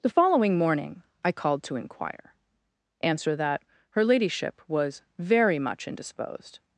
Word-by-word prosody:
The 255 Hz, -, +3 dB
following 285 Hz, -, +5 dB
morning 165 Hz, +1 st, 0 dB, 0.2 s
I 175 Hz, -, +3 dB
called 145 Hz, -4 st, -1 dB
to 145 Hz, -, -7 dB
inquire, 120 Hz, -, -9 dB, 0.7 s
answer 155 Hz, -1 st, +1 dB
that 145 Hz, -1 st, -1 dB, 0.3 s
"her 215 Hz, -, +5 dB
ladyship 230 Hz, -7 st, +2 dB
was 145 Hz, -3 st, -2 dB, 0.2 s
very 200 Hz, -2 st, +4 dB
much 135 Hz, -, -4 dB
indisposed." -, -, -10 dB
165 Hz, 135 wpm, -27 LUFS, 150-220 Hz, 0.7 s, following